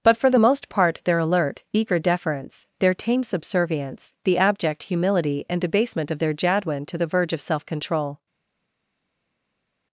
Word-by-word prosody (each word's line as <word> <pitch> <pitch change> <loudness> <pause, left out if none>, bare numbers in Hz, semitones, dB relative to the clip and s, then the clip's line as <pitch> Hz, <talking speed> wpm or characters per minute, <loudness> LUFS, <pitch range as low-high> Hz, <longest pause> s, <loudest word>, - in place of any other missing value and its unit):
But 230 0 +7
for 265 +3 +4
the 255 -1 +5
most 265 +5 +4
part 175 -5 +2
their 170 -1 +3
alert, 165 -2 0
eager 215 -4 +1
deference, 160 -5 -2
their 185 -1 +4
tame 240 +7 0
subservience, 170 - -3
the 180 -2 +3
abject 185 -5 +1
humility 175 -6 0
and 175 0 -1
debasement 175 -3 0
of 155 - -7
their 155 -2 0
Jadwin 165 -3 0
to 170 - -6
the 170 -1 -1
verge 180 0 0
of 165 - -3
self 150 +1 -3
control. 150 -2 -4
175 Hz, 155 wpm, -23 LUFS, 155-195 Hz, -, But